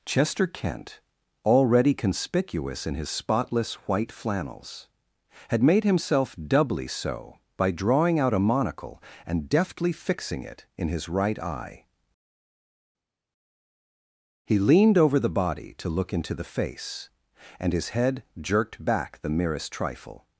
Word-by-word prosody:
Chester 150 +7 +2
Kent, 180 - -8 0.5
already 130 +1 +6
conspicuous 95 - -3
in - - -3
his - - -6
spotless 115 0 -1
white 105 +3 -1
flannels, 100 -5 -7 0.6
had 115 +1 +1
made 190 +10 +6
himself 165 -9 +2
doubly 65 -2 +2
so - - -7 0.2
by 95 0 +2
drawing 135 - +2
out 130 -5 +2
a 95 - +3
monocle 115 +7 -1 0.2
and 80 -4 -4
deftly 175 0 +1
fixing 155 - -4
it - - -15
in - - -3
his - - -4
right 100 +5 0
eye. 75 -8 -8 2.6
He 105 - +2
leaned 185 - +7
over 150 -4 +6
the 115 -4 0
body 85 -6 -3
to - - -5
look 95 +4 -3
into 85 -3 -3
the - - -7
face, - - -6 0.5
and 90 -1 -1
his 85 -2 -2
head 130 +3 0 0.2
jerked 105 +7 -1
back - - -2
the 75 - -5
merest 80 -2 -2
trifle. - - -8
115 Hz, 130 wpm, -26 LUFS, 90-145 Hz, 2.6 s, leaned